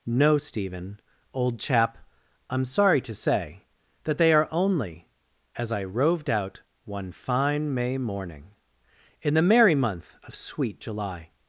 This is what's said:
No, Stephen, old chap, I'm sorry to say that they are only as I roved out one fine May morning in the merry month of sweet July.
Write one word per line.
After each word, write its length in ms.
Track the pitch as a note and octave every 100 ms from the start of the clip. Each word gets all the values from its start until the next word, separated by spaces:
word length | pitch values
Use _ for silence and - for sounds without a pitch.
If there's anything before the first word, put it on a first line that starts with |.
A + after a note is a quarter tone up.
No, 320 | - A#2+ D3
Stephen, 640 | D3+ - A2 F#2+ F#2 F#2 G2+ _ _ _
old 260 | C3 B2 A#2+
chap, 380 | - B2 A2+ - - _ _ _ _
I'm 160 | B2+
sorry 360 | B2+ - G3+ D3+
to 120 | B2+
say 520 | G#2 - A2+ D#2 F2 _ _ _ _
that 120 | - D3
they 160 | E3
are 140 | D#3 D#3
only 580 | E3 G3 F3 G2 E2 _ _ _ _ _ -
as 160 | A#2
I 100 | G#2+
roved 460 | F#2+ G#2 D3+ E3+ C#3+
out 320 | A2 G2 - _ _
one 260 | - G2+ F#2+
fine 680 | - - B2+ C#3+ D3 D3+
May 220 | B2+ B2 C3
morning 520 | A#2+ G2+ F#2 D2+ E2+ _ _ _ _ _ _ _
in 120 | D3+
the 80 | D#3
merry 320 | F3 A#3 G#3+
month 420 | C#3+ A#2+ F2+ - -
of 100 | -
sweet 460 | - - - B2 -
July. 520 | - G#2 G2+ F2 D#2+ _